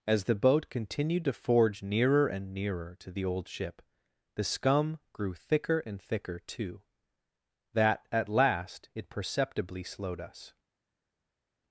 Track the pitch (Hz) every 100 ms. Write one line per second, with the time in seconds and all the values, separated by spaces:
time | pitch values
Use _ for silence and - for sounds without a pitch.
0 | - 110 101 107 127 151 - 123 110 -
1 | 151 175 160 - - 120 113 104 98 104
2 | 123 143 147 98 98 95 101 90 85 90
3 | - 95 92 90 90 - 90 - _ _
4 | _ _ _ - 101 - 135 143 156 156
5 | _ - 101 90 _ 156 - 160 - 101
6 | - 110 - 87 - - 98 95 _ _
7 | _ _ _ _ _ _ _ 110 110 -
8 | _ 113 104 107 135 101 92 - - 113
9 | - - - - 135 - 92 92 90 -
10 | 95 87 90 - - _ _ _ _ _
11 | _ _ _ _ _ _ _